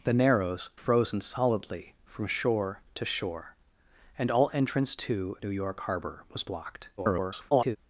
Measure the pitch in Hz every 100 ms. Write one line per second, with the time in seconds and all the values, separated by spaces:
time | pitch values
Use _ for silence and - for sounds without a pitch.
0 | - 120 131 117 92 90 - - - 120
1 | 113 104 - - 127 107 - 90 - _
2 | _ - 104 - 123 110 95 101 - -
3 | 117 - 98 82 - _ _ _ _ _
4 | - - 120 120 139 143 131 139 135 -
5 | - 104 92 - 104 98 98 92 - 90
6 | 82 76 - - - 87 - - - -
7 | 95 90 92 - - 135 123 107